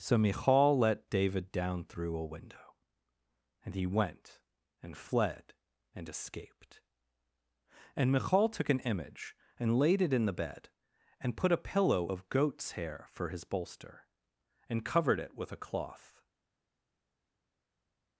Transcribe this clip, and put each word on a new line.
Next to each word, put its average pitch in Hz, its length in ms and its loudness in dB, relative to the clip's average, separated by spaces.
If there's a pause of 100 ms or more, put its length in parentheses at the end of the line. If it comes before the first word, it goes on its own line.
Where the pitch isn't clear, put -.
So - 160 4
Michal 131 600 4
let 110 320 2
David 95 400 0
down 90 320 -2
through 85 340 -4
a 80 80 -4
window: - 480 -14 (880)
and 95 120 -8
he 95 100 0
went, 92 560 -2 (400)
and 87 140 -12
fled, 92 580 -2 (400)
and 85 140 -10
escaped. - 720 -14 (1160)
And 131 120 2
Michal 180 380 2
took - 220 -4
an 131 100 2
image, 82 560 -4 (240)
and 117 180 2
laid 170 220 4
it 156 140 2
in 117 120 2
the 101 60 2
bed, 80 380 -6 (500)
and 123 160 -2
put 180 160 2
a 170 60 4
pillow 127 500 2
of 95 240 -6
goats' - 440 0
hair 80 380 -8
for 87 200 -6
his 87 160 -8
bolster, - 640 -8 (600)
and 113 160 -4
covered 135 360 2
it 71 120 -10
with - 200 -8
a - 40 -12
cloth. - 680 -8 (2000)